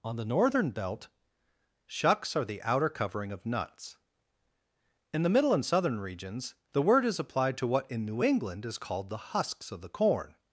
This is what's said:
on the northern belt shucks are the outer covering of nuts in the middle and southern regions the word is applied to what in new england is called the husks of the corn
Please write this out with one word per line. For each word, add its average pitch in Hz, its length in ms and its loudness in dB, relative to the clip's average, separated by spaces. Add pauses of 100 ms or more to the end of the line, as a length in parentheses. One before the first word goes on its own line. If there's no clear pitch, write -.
on 117 120 -6
the 113 100 -4
northern 190 460 2
belt 98 380 -6 (760)
shucks - 500 2
are 143 100 0
the 104 180 -8
outer 135 260 2
covering 104 420 -4
of 95 140 -10
nuts - 520 -6 (1160)
in 156 80 0
the 170 80 4
middle 262 240 6
and 165 120 2
southern 165 340 2
regions 95 560 -8 (180)
the 143 80 4
word 247 240 4
is 220 140 -2
applied 131 380 -2
to 127 100 -2
what 127 240 0
in 113 140 -2
new 110 180 0
england 120 420 0
is 113 120 -8
called 95 320 -6
the 107 80 -6
husks - 540 -4
of 90 100 -10
the 92 80 -12
corn 120 460 0 (180)